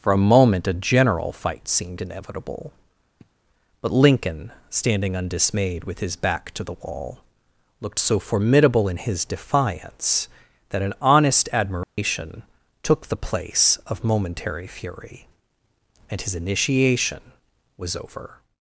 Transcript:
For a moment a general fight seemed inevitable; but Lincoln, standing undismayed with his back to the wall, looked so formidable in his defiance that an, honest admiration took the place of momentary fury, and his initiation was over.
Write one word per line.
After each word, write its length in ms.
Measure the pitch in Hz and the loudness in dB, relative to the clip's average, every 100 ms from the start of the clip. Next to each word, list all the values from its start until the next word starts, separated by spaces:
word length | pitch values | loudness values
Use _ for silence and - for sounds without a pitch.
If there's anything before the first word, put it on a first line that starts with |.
For 120 | 104 | 4
a 140 | 98 101 | 4 8
moment 400 | 123 127 92 98 | 8 8 6 0
a 60 | |
general 580 | 90 - 123 127 85 82 | -2 2 4 4 2 -4
fight 360 | - 85 80 - | -4 -6 -6 -4
seemed 340 | - 87 90 | -4 -4 -8
inevitable; 720 | 90 90 - - - - - _ _ _ _ _ _ _ _ _ _ _ | -8 -10 -10 -10 -10 -10 -12 _ _ _ _ _ _ _ _ _ _ _
but 100 | 104 | 0
Lincoln, 600 | 110 143 131 - 80 110 - _ | 6 6 6 -2 -8 -14 -18 _
standing 480 | - 123 104 98 92 | -4 0 0 0 -2
undismayed 680 | 90 87 - 104 95 - | -4 -2 -2 0 -2 -4
with 160 | - 87 | -8 -6
his 140 | 92 | -6
back 360 | - 95 85 - | -2 -2 -2 -8
to 140 | - | -10
the 100 | 95 | -8
wall, 460 | - - 69 67 127 _ _ _ _ _ _ | -8 -10 -8 -10 -12 _ _ _ _ _ _
looked 180 | 107 - | -8 -4
so 200 | - 104 | 0 0
formidable 680 | - 107 110 139 147 113 101 | 2 0 6 6 6 4 0
in 120 | 87 | -4
his 260 | - 90 | -4 -4
defiance 1040 | - 90 - 143 123 87 - - - - - - _ _ _ | -6 -8 -2 0 0 -4 -12 -8 -4 -4 -4 -16 _ _ _
that 140 | 95 | -4
an, 100 | 98 - | -4 0
honest 480 | 131 147 147 - - | 4 6 6 2 0
admiration 920 | 117 98 87 92 - 104 - 82 - - _ _ _ | -2 -2 -4 -6 -6 -4 -4 -8 -12 -18 _ _ _
took 240 | - - - | 0 0 0
the 100 | - | -6
place 600 | - 87 82 - - - - | -4 -6 -4 0 0 0 -4
of 180 | 107 | -4
momentary 640 | 113 110 92 87 - 82 92 | 0 0 -2 -4 -6 -6 -10
fury, 600 | - 113 - - - - _ _ _ _ _ _ _ _ | -12 -12 -12 -16 -20 -20 _ _ _ _ _ _ _ _
and 100 | 104 | -8
his 140 | - | -6
initiation 1000 | 92 87 98 - 131 131 120 - - - _ _ _ _ - | -6 -4 -2 0 2 2 2 -2 -6 -16 _ _ _ _ -10
was 180 | 90 - | -8 -8
over. 460 | - - - - _ _ | -10 -14 -14 -18 _ _